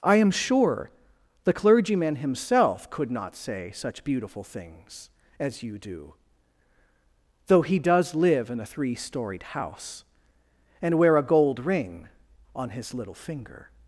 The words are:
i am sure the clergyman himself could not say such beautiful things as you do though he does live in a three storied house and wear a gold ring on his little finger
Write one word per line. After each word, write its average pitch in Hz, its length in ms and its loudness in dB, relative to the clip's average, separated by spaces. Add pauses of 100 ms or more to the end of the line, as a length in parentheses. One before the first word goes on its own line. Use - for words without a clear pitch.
i 196 120 6
am 214 160 4
sure 233 600 0 (520)
the 180 100 2
clergyman 190 680 4
himself 135 720 0
could 135 220 -4
not 101 240 -6
say 95 380 -8
such - 340 -10
beautiful 110 380 -6
things 85 640 -16 (300)
as 139 240 -6
you 107 160 -10
do 80 360 -14 (1300)
though 180 160 6
he 170 160 0
does 175 360 2
live 151 360 2
in 120 80 -6
a 104 80 -10
three 123 320 -4
storied 104 480 -8
house - 600 -12 (800)
and 170 160 0
wear 165 180 6
a 147 60 4
gold 139 380 4
ring 92 480 -4 (480)
on 127 140 -6
his 113 240 -12
little 107 200 -10
finger - 560 -14 (180)